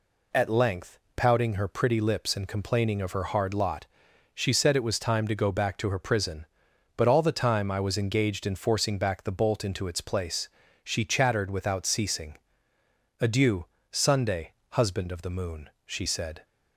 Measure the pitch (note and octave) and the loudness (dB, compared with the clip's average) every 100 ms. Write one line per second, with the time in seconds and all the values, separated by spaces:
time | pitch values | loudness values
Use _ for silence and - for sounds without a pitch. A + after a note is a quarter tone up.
0 | _ _ _ C3 A2+ A2+ B2 F2 - - | _ _ _ 0 2 2 2 0 -10 -20
1 | _ - B2 A#2+ A#2 G2+ G2+ - B2+ A2+ | _ 0 4 4 2 -2 -4 0 2 2
2 | G#2+ G2+ - G#2 F#2+ G#2 - A#2+ A2+ G2+ | 2 0 -2 -4 -4 -6 0 0 2 0
3 | F#2+ G2 F2+ G#2+ F#2+ G2 F#2+ D#2 - _ | -2 -4 -2 0 0 0 -2 -2 -12 _
4 | _ _ _ - - A#2+ D3+ C3+ A2+ G#2 | _ _ _ -4 0 4 4 4 0 -2
5 | - A2 G#2+ G#2 G#2 G2 G2+ - G#2 F#2+ | 0 0 0 0 2 2 -2 -2 -4 -4
6 | - A2+ F2+ D#2+ D#2+ _ _ _ _ - | 0 0 0 -8 -14 _ _ _ _ 2
7 | A#2 C#3+ D#3+ - B2 A2 G2+ G2 G2 F#2+ | 4 6 4 0 0 2 0 0 0 0
8 | G2+ A2 G#2+ G2+ G2+ F#2+ - G#2+ - G2+ | 0 2 0 0 -4 -2 0 0 0 0
9 | G2 F#2 - F#2 A2 G#2 G2+ F#2+ F#2 - | -2 -2 -6 0 0 0 -4 -4 -6 -6
10 | - G#2 E2+ - - _ _ _ - - | -4 -4 -2 -6 -8 _ _ _ -6 -4
11 | G#2+ - B2+ A2 G2 G2 G2+ F#2+ - - | -2 2 2 2 -2 -2 -2 -2 -2 -2
12 | G2+ - D#2 D#2 _ _ _ _ _ _ | -2 -4 -8 -16 _ _ _ _ _ _
13 | _ _ A#2+ A#2+ C3+ F#2+ - _ _ - | _ _ 0 4 4 2 -6 _ _ -2
14 | - C#3 A2+ F2+ D#2+ _ _ - A2+ F#2+ | 2 2 2 -2 -6 _ _ 0 2 0
15 | F2+ F2+ F#2 F#2 F2 D#2+ C#2+ _ - - | -4 -6 -6 -4 -6 -8 -14 _ -12 -6
16 | F2+ - E2 D#2 _ _ _ | -4 -4 -6 -10 _ _ _